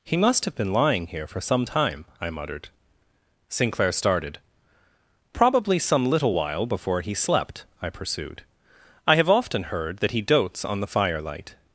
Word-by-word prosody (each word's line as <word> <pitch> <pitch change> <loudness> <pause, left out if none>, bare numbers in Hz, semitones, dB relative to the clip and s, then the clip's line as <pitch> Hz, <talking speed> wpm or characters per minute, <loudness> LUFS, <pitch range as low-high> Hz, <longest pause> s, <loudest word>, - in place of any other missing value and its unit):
"He 165 - -2
must 240 +6 +4
have - - -5
been 100 -4 -3
lying 115 - +2
here 80 -3 -8
for 95 - -8
some 125 +5 0
time," 80 -8 -1
I 85 - -4
muttered. 75 -2 -10 0.8
Sinclair - - 0
started. - - 0 0.9
"Probably 240 -6 +4
some 135 -5 +2
little 145 0 +2
while 75 +9 -2
before 95 -5 -2
he 105 +3 -6
slept," - - 0 0.2
I - - -4
pursued. - - -7 0.6
"I 155 - +8
have 165 +1 +4
often 225 +6 +3
heard 85 0 -6
that - - 0
he 115 -2 -1
dotes 125 -4 +2
on 100 -1 -3
the 100 - -3
firelight." 80 -8 -3
105 Hz, 165 wpm, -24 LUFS, -, 0.9 s, I